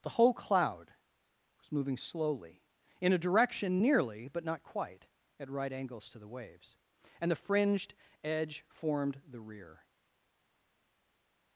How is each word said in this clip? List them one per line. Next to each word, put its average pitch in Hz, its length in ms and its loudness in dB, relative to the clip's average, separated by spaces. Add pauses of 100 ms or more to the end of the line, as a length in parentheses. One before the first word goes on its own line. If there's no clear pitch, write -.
The 143 80 -6
whole 233 220 8
cloud 120 600 0 (640)
was - 120 -16
moving 139 240 -2
slowly 123 720 -6 (320)
in 180 140 4
a 180 60 4
direction 185 640 2
nearly, 135 480 2
but 165 160 -6
not 165 180 -4
quite, 101 460 -8 (300)
at 135 100 -10
right 135 240 -4
angles 131 380 -8
to 117 80 -18
the 104 100 -16
waves, 104 480 -14 (440)
and 175 100 0
the 165 80 0
fringed 202 560 2 (280)
edge 156 460 -4
formed 143 580 -2
the 123 140 -14
rear. 101 480 -16 (1700)